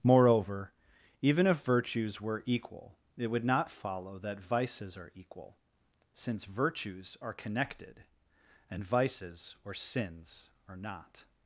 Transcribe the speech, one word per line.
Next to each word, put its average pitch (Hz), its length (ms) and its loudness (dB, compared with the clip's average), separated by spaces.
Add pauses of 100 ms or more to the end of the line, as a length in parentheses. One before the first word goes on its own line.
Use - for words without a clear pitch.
Moreover, 113 680 6 (500)
even 147 240 6
if 185 120 6
virtues 117 600 0
were 110 260 -6
equal, 117 500 -4 (220)
it 120 100 -4
would 117 180 0
not 131 240 2
follow 95 500 -8
that 101 200 -6
vices 104 580 -2
are 87 180 -16
equal, - 400 -18 (580)
since 110 320 -6
virtues 95 760 -4
are 113 120 -8
connected, - 680 -6 (680)
and 92 140 -8
vices 98 800 -2
or 101 100 -10
sins 82 760 -8 (180)
are 95 80 -16
not. 95 500 -12 (200)